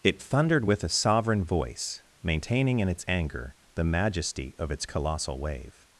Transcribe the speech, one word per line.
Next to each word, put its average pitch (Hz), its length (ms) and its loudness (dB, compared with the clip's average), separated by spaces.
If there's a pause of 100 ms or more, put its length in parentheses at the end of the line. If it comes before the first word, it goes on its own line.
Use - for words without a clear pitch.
It 95 160 4
thundered 151 460 2
with 101 220 2
a 80 40 -2
sovereign 110 540 2
voice, 82 600 -4 (200)
maintaining 120 560 0
in 95 100 2
its 85 200 -4
anger 76 460 -2 (220)
the 85 80 0
majesty 82 760 0
of 78 120 -4
its 71 160 -6
colossal 76 540 -4
wave. 67 460 -10 (140)